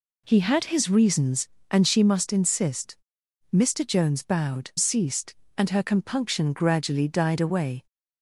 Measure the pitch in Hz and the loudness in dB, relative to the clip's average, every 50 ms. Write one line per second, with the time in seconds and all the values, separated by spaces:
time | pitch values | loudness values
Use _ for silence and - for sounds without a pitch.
0 | _ _ _ _ _ - 233 208 180 196 269 330 - - 330 311 - 175 190 220 | _ _ _ _ _ 2 2 4 4 4 0 0 0 -2 -2 -2 0 2 4 4
1 | 226 202 165 156 139 131 131 127 - _ - - - _ - 190 190 - - 220 | 4 4 2 0 0 0 -2 -4 -6 _ -14 -20 -8 _ 2 2 2 4 4 4
2 | 208 208 202 185 - - 208 196 185 - - - 208 147 127 - - - - _ | 4 4 2 0 -2 -2 -2 -2 0 0 -2 -2 -2 -4 -4 -6 -12 -14 -18 _
3 | _ _ _ _ _ _ _ _ _ _ - 180 240 - - - 294 - - 185 | _ _ _ _ _ _ _ _ _ _ 2 2 2 2 0 -4 -6 -2 0 0
4 | 165 151 143 139 - - 190 165 156 139 131 131 131 - _ - - - - 233 | 2 0 -2 -4 -2 -4 -2 -2 -2 -4 -6 -8 -10 -8 _ -4 -4 -2 0 0
5 | 185 139 - - - - - - - _ _ - 196 185 185 202 185 - 208 196 | -2 -2 -4 -6 -10 -10 -20 -20 -20 _ _ -2 -2 0 0 -2 0 0 0 0
6 | - - - 269 247 - - - 160 147 139 - 170 165 165 160 - - 143 139 | 0 -2 -4 -4 -4 -4 -2 -2 -2 -2 0 0 0 2 2 0 0 -2 -2 -2
7 | 143 151 - 180 165 160 160 160 170 160 185 185 156 131 127 127 _ _ _ _ | -2 0 0 0 0 0 0 0 -2 -2 0 -2 -2 -4 -6 -8 _ _ _ _
8 | _ _ _ _ | _ _ _ _